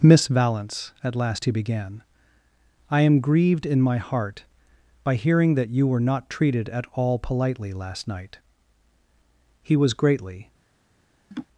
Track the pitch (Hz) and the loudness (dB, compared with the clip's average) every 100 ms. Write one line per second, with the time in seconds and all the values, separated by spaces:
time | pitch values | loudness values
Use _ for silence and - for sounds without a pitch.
0 | 156 160 - 127 120 110 104 - - _ | 10 8 6 0 0 -2 -8 -14 -16 _
1 | 127 120 120 107 - 110 107 110 95 107 | -8 -4 -4 -4 -4 -4 -4 -6 -8 -14
2 | _ _ _ _ _ _ _ _ _ 147 | _ _ _ _ _ _ _ _ _ 2
3 | 151 147 131 160 175 170 143 135 131 123 | 4 4 4 2 4 0 0 0 2 0
4 | - 127 101 - _ _ _ _ _ _ | -4 -4 -4 -10 _ _ _ _ _ _
5 | 135 127 165 165 165 139 113 127 135 123 | -4 -2 2 2 2 2 0 0 0 0
6 | 123 135 - - 151 123 107 117 - - | 0 -2 -6 -2 0 0 -4 -8 -8 -4
7 | 123 123 - 127 131 120 101 95 92 92 | -2 -2 -4 -4 -4 -4 -10 -10 -10 -10
8 | - 92 95 - _ _ _ _ _ _ | -10 -10 -12 -20 _ _ _ _ _ _
9 | _ _ _ _ _ _ - 151 139 107 | _ _ _ _ _ _ -2 2 2 0
10 | 147 135 95 92 - _ _ _ _ _ | 0 0 -6 -16 -20 _ _ _ _ _
11 | _ _ _ 196 - | _ _ _ -16 -14